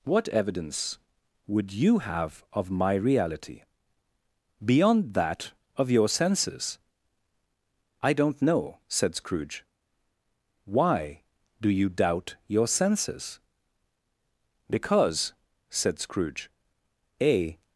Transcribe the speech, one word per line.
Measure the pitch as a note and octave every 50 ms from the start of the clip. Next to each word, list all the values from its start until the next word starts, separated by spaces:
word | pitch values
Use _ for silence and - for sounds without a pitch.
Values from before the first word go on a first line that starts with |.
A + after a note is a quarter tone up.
| _
"What | C3+ F3 A3 A3 -
evidence | - A2 G2 G2+ F2+ F2+ D#2+ D2+ - - - - - _ _ _ _ _ _ _ _ _ _
would | - G2+ G#2+ G#2 F#2+
you | G2 G#2 C#3+ G#3+ A#3+
have | G3+ - G2+ E2+ E2+ E2 D#2 - - _ _
of | - G#2 F#2 F2+
my | G2 F2+ F#2 F#2+ G2
reality | G2 G2+ C3 C#3 A#2+ F2+ D#2+ D#2+ - - - A#1+ - _ _ _ _ _ _ _ _ _ _ _ _ _ _ _ _ _ _ _ _
beyond | G#2 G#2+ A#2+ C#3+ F#3 A3 A#3 A3+ F#3+ A#2+ F#2+
that | F#2+ E2+ D#2+ E2+ - - - _ _ _ _ _
of | - C3+ B2+
your | B2 A2+ G#2+
senses?" | G#2 - - E3 F#3 G3 - - - C3+ B2+ - - - _ _ _ _ _ _ _ _ _ _ _ _ _ _ _ _ _ _ _ _ _ _ _ _ _
"I | - C3+
don't | D3 C#3 C#3+ D3+ - -
know," | - D#3 E3+ B2+ D2 C#2 - _ _ _
said | - - - F2+ D#2+
Scrooge. | - _ - F#2+ D#2+ D2 D2 - - _ _ _ _ _ _ _ _ _ _ _ _ _ _ _ _ _ _ _ _ _
"Why | G2+ G2 B2 E3 F3+ D3+ F2+ D#2 D2 C#2+ - _ _ _ _ _ _ _ _
do | A2 G#2
you | G2 F#2+ G2 G2
doubt | F2+ - G2 F2 E2+ F2+ - - - _ _
your | - G2+ G#2+ A#2 A#2
senses?" | - - F#3 G3+ G#3+ G3 - - - C3 - - - - _ _ _ _ _ _ _ _ _ _ _ _ _ _ _ _ _ _ _ _ _ _ _ _ _ -
"Because," | A#2 A2 - - G3+ G#3 C3+ F2 D#2+ - - - _ _ _ _ _ _ _ _
said | - - - G2+ E2 -
Scrooge, | - - - G2+ F2 D2+ C2+ - - - _ _ _ _ _ _ _ _ _ _ _ _ _ _
"a | C3 D3+ C3 F#2+ E2+ D#2+ E2 _ _ _ _